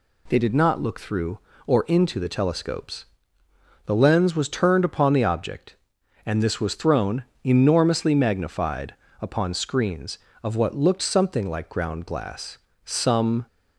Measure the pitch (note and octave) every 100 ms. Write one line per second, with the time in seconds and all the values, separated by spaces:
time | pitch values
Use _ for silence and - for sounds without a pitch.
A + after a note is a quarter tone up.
0 | _ _ - B2+ A#2 B2+ E3 - B2 -
1 | - G2+ E2+ G#2 _ _ - A#2+ - E3+
2 | F3+ - G#2+ - F#2+ E2+ - G1+ - -
3 | - _ _ _ _ _ _ _ - G#2+
4 | C#3 E3 F3+ D#3+ C#3 - F3+ F#3 F3+ -
5 | C#3 C#3 G#2 E2+ - - - _ _ _
6 | _ _ - G#2+ A2 - G2+ - D#3+ C#3+
7 | G2 A#2+ - _ C3+ B2+ C3+ E3 E3 E3
8 | D#3+ D3 B2 F#2+ D#2+ - E2 C2+ C#2+ -
9 | _ - G#2+ - F#2 F2 - C3 G#2+ E2
10 | F2 - _ _ A2 A2 A2 C#3 D3+ F#3+
11 | - G3 F#3 B2 G2 D#2+ - - E2 D#2+
12 | - D2 G1+ - - - _ _ - -
13 | C3 A#2 A2+ A#2 A#2 _ _